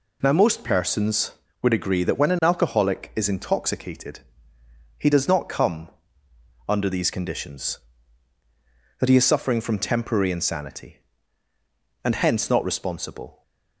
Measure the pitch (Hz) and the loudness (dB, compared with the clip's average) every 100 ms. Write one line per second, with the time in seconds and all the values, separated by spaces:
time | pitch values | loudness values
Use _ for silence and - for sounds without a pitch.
0 | _ _ 135 151 220 - - 95 90 - | _ _ 2 4 4 2 0 0 0 -2
1 | 104 104 - - _ _ 123 113 95 92 | 0 -2 -4 -10 _ _ 2 2 2 2
2 | 90 85 147 180 165 175 175 113 98 95 | 2 2 2 2 2 2 0 2 0 -2
3 | - - 104 95 - 196 - 101 - 82 | -6 -4 -2 -4 -2 -2 -2 -6 -8 -10
4 | 80 76 - _ - _ - - - _ | -12 -14 -20 _ -20 _ -20 -20 -20 _
5 | 151 143 135 185 - - 120 80 80 _ | 2 2 4 0 0 0 0 0 -10 _
6 | _ _ _ - _ _ - 104 98 90 | _ _ _ -20 _ _ -2 0 0 -2
7 | 87 95 87 78 - 71 - - _ _ | -4 -4 -6 -6 -10 -10 -10 -10 _ _
8 | _ _ _ _ _ _ _ _ _ _ | _ _ _ _ _ _ _ _ _ _
9 | 127 131 - 143 - 117 - 104 - 120 | 4 6 6 0 0 -2 0 -4 0 -2
10 | 117 107 95 87 - 80 73 - 62 - | 0 0 2 0 -4 -6 -8 -14 -18 -20
11 | _ _ _ _ _ _ _ _ _ _ | _ _ _ _ _ _ _ _ _ _
12 | 123 117 165 113 - 123 90 - 92 85 | -4 0 0 0 0 0 0 -4 -6 -6
13 | - - 64 _ _ _ _ _ | -10 -12 -14 _ _ _ _ _